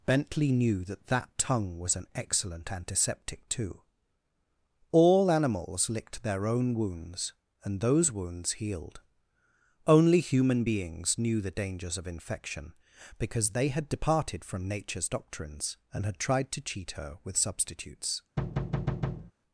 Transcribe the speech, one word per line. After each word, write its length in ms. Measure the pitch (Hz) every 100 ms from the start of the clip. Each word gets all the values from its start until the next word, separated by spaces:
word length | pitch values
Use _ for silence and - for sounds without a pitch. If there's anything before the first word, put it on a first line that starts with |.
Bentley 460 | - 131 151 156 147
knew 320 | 127 120 95
that 220 | 90 101 -
that 300 | 127 - -
tongue 400 | - 123 98 85
was 180 | 87
an 120 | 92 -
excellent 560 | - 123 - 95 82 82
antiseptic, 760 | 92 87 98 - - - - _
too. 340 | - 101 - _ _ _ _ _ _ _ _ _ _ _
All 400 | 165 170 190 190
animals 580 | 156 147 98 82 92 -
licked 340 | 110 - -
their 240 | 110 95 104
own 260 | 120 127
wounds, 600 | 113 104 85 82 90 - _ _ _
and 180 | 101 98
those 300 | 117 151 160
wounds 420 | 104 90 87 85
healed. 480 | - 107 90 - - _ _ _ _ _ _ _ _
Only 340 | - 156 165 175
human 460 | - 131 131 123
beings 560 | 117 107 87 82 85 -
knew 220 | 117 110
the 100 | 98
dangers 460 | 101 98 90 90 85
of 100 | 87
infection, 680 | 82 - 101 - - 78 - _ - - -
because 340 | 117 117 107
they 180 | 123 143
had 200 | 139 143
departed 540 | 120 - 160 123 87
from 240 | - 98 92
Nature's 400 | 104 - 95 -
doctrines 720 | 117 - - 76 73 - - _
and 120 | -
had 160 | 101 -
tried 320 | - 131 135
to 100 | -
cheat 300 | - - 87
her 260 | - 73 -
with 140 | - 92
substitutes. 840 | 110 - - - - - - - _ - - - - - - - - - - _ _